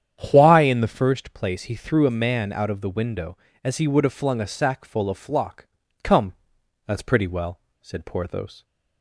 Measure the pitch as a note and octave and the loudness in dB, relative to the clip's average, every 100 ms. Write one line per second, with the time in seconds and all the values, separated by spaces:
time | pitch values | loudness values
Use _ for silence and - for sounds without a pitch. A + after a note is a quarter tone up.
0 | _ _ - C#3 D3+ E3 C#3+ A#2+ A2 - | _ _ 4 6 8 8 4 2 -2 0
1 | C3 C3 - - G2+ F#2 - A2+ - D#3 | 0 0 -6 -8 -6 -6 -8 -12 -2 2
2 | C#3+ A2+ A#2 B2 G2+ G2 G#2 G2+ G2 F#2+ | 2 2 -2 -2 -4 -4 -4 -4 -6 -4
3 | A#2+ G2+ E2 - _ _ C3 C3 D#3 C#3+ | -4 -6 -10 -14 _ _ -8 -2 2 2
4 | C#3 - C#3 A#2+ G#2 - C#3+ C3 - A2 | 0 -2 -4 -2 -6 -2 -4 -4 -8 -6
5 | G2 F#2+ - C#3+ G2 - _ _ _ _ | -4 -6 -6 -4 -4 -12 _ _ _ _
6 | - F#3 F#2+ - _ _ _ _ - G2+ | 2 2 2 -12 _ _ _ _ -8 -8
7 | - A#2+ F#2 F2+ E2+ F2 _ _ - F2 | 0 0 0 -4 -8 -10 _ _ -12 -12
8 | - F#2 F2 F#2+ G2 - _ _ _ _ | -8 -8 -6 -8 -10 -16 _ _ _ _